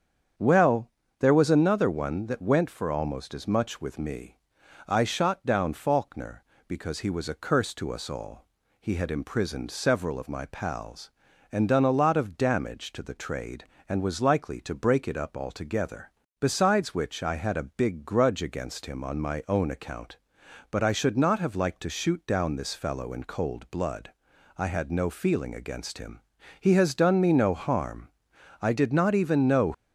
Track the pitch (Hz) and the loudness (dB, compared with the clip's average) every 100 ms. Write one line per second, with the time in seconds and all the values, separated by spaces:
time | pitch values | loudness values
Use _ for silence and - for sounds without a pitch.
0 | _ _ _ _ 110 180 165 117 120 _ | _ _ _ _ 4 6 6 4 -2 _
1 | _ _ 131 151 151 151 170 208 127 76 | _ _ 6 6 8 6 6 4 2 0
2 | 71 85 110 123 92 147 175 - 87 76 | -2 -2 -4 -4 2 2 2 -4 -2 0
3 | 78 67 - 71 - 110 117 - 71 69 | -2 -4 -8 -8 0 0 0 -6 -8 -6
4 | 76 64 60 _ _ _ _ - - 104 | -6 -6 -12 _ _ _ _ -20 0 2
5 | 117 - 170 190 123 104 87 76 - 143 | 2 2 0 0 0 2 2 -2 0 0
6 | - - 58 58 _ _ _ 87 - 76 | 0 -10 -12 -14 _ _ _ -8 -6 -4
7 | 104 85 73 78 - 143 110 - 76 60 | -2 -4 -4 -8 0 0 0 -6 -8 -6
8 | - 64 53 57 _ _ _ _ - 90 | -8 -8 -10 -16 _ _ _ _ -4 -2
9 | 82 76 - 120 87 71 62 - 135 120 | -2 -4 -2 -2 -2 -4 -8 -2 0 2
10 | 87 67 65 69 69 - 92 62 55 57 | 0 -6 -6 -8 -8 -6 -6 -6 -10 -16
11 | - _ _ _ _ 101 107 131 131 131 | -20 _ _ _ _ -2 2 4 4 4
12 | 151 160 107 85 127 110 60 58 - - | 2 2 -2 -2 0 0 -2 -10 -12 -12
13 | - 65 - 67 58 62 - _ - 95 | -12 -12 -8 -6 -6 -14 -16 _ -4 0
14 | 95 85 127 151 - 62 - 76 113 135 | 0 2 2 2 -2 -10 -8 -2 2 2
15 | 92 78 73 69 67 - 76 107 87 55 | 0 -6 -6 -6 -8 -8 -6 -4 -4 -8
16 | - _ _ _ 135 - 190 208 165 90 | -18 _ _ _ -2 2 2 2 0 -4
17 | 73 - 82 82 104 85 69 - 120 85 | -4 -4 -4 -2 -2 -4 -6 -2 -2 -2
18 | 73 104 127 92 78 - 64 - - 65 | -2 2 2 2 -6 -6 -10 -10 -10 -8
19 | 67 73 76 76 - 98 80 65 - 60 | -4 -4 -2 -4 -2 0 0 -4 -10 -12
20 | 58 - _ _ - - _ 104 110 107 | -14 -20 _ _ -20 -20 _ 0 0 2
21 | 139 110 156 214 165 95 92 - 85 - | 0 2 2 0 -2 -2 -2 -2 -8 -4
22 | - 175 - 95 85 69 67 - 78 65 | -2 -2 0 0 0 -2 -6 -6 -6 -6
23 | 62 62 64 - 78 60 - 87 85 55 | -6 -8 -8 -4 -4 -4 -10 -4 -4 -6
24 | - _ _ _ _ - 90 87 76 87 | -14 _ _ _ _ -6 -4 -2 -2 -2
25 | 90 - 190 143 64 58 62 62 - - | -2 0 0 0 -2 -10 -10 -10 -10 -12
26 | 57 57 _ _ - - 190 185 175 139 | -14 -16 _ _ -20 -2 4 4 4 4
27 | 160 185 180 151 104 85 - 117 64 58 | 4 6 6 6 4 2 0 -2 -2 -10
28 | 58 _ _ _ - - 110 120 135 147 | -18 _ _ _ -20 -4 -2 2 2 4
29 | 190 202 165 151 131 135 92 - _ | 4 2 2 4 6 4 4 -2 _